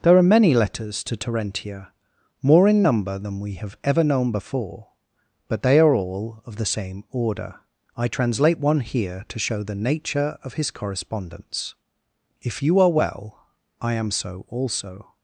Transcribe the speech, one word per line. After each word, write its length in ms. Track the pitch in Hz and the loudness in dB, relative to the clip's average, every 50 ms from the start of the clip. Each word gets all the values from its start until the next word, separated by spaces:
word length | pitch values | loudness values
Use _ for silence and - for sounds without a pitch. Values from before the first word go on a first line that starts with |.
| - | 6
There 140 | 170 180 | 8 6
are 60 | 185 180 | 8 8
many 320 | 180 208 233 226 175 131 | 6 6 6 6 6 6
letters 480 | 120 107 98 - - 110 107 101 - | 4 2 2 -2 -8 -8 -8 -8 -10
to 160 | - - 120 | -6 -6 -8
Terentia, 720 | 104 - 123 117 113 107 101 98 - - 104 98 98 98 - _ _ _ _ _ _ _ _ _ _ | -6 -4 -4 -4 -2 -4 -4 -8 -8 -10 -10 -12 -12 -14 -18 _ _ _ _ _ _ _ _ _ _
more 280 | - 135 151 175 190 208 | 4 6 6 8 8 6
in 160 | 214 208 202 | 4 4 4
number 340 | 156 120 107 95 98 98 | 4 2 2 0 -2 -6
than 220 | 98 101 104 101 98 | -6 -6 -6 -6 -6
we 160 | 101 101 98 | -6 -8 -8
have 240 | 85 110 98 - _ - | -8 -10 -12 -12 _ -2
ever 200 | 139 139 160 160 | 0 2 2 2
known 280 | 147 143 131 123 123 | 2 2 2 0 0
before, 580 | 110 101 - - - 131 110 90 - - 110 _ _ _ _ _ _ _ _ _ _ _ _ _ | 0 -2 -4 -4 -4 -4 -4 -4 -10 -14 -18 _ _ _ _ _ _ _ _ _ _ _ _ _
but 140 | 113 107 - | -4 0 2
they 160 | 127 135 156 | 4 6 6
are 160 | 160 156 135 | 6 6 4
all 480 | 107 92 90 92 98 107 117 110 113 _ | 2 0 -2 -4 -6 -6 -8 -10 -14 _
of 120 | - 107 | -14 -6
the 100 | 104 110 | -6 -4
same 360 | - - 113 98 92 92 98 - _ | -4 -4 -4 -6 -8 -10 -12 -12 _
order. 500 | - 127 120 113 104 92 95 92 90 - _ _ _ _ _ _ _ | -4 -2 -2 0 -2 -4 -8 -10 -12 -16 _ _ _ _ _ _ _
I 120 | - 120 | -4 -4
translate 520 | 120 - - 123 120 113 107 143 165 175 - | -2 -2 0 0 0 2 2 2 2 2 2
one 220 | 143 143 156 151 | 0 0 0 0
here 440 | 120 - - 127 104 90 90 95 - _ | -2 -2 -2 -2 -2 -2 -6 -10 -12 _
to 100 | - 110 | -8 -8
show 240 | - - 113 104 104 | -4 -4 -4 -6 -4
the 120 | 101 101 | -6 -6
nature 640 | 98 107 123 151 156 _ - - 143 143 151 151 - - | -4 -2 -2 -2 -2 _ -4 -2 -2 -2 -2 -6 -10 -14
of 100 | 127 - | -8 -6
his 160 | - 147 - | -4 -6 -6
correspondence." 1040 | _ - 104 101 95 - - _ 113 104 92 85 82 - - _ - - - - - _ _ _ _ _ _ _ _ _ _ _ _ _ - | _ -6 -6 -6 -6 -8 -8 _ -6 -6 -6 -8 -12 -14 -14 _ -10 -10 -10 -10 -14 _ _ _ _ _ _ _ _ _ _ _ _ _ -8
If 180 | 120 - - | -8 -6 -2
you 180 | 135 151 180 190 | 0 2 4 4
are 120 | 185 180 | 4 4
well, 560 | 160 147 107 80 - - 104 107 - _ _ _ _ _ _ _ _ _ | 4 2 0 0 -4 -10 -14 -14 -16 _ _ _ _ _ _ _ _ _
I 140 | - 120 117 | -4 -2 -2
am 160 | 113 110 104 | 0 -2 -2
so 340 | - - - 98 90 92 - _ | -4 -6 -8 -8 -10 -12 -12 _
also. 640 | 117 120 135 120 - - - 95 92 98 104 _ _ _ | -6 -4 -4 -4 -4 -6 -8 -10 -16 -16 -18 _ _ _